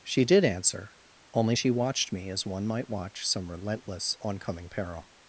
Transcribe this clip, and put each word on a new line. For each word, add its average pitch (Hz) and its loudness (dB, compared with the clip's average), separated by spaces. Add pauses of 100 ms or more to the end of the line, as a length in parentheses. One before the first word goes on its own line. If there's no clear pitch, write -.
She - 4
did 185 8
answer, 95 0 (420)
only 117 4
she 127 4
watched 120 0
me 95 -6
as 95 -4
one 98 -2
might 113 -2
watch 98 -6
some 90 -2
relentless, 95 -6
oncoming 92 -6
peril. 87 -8 (180)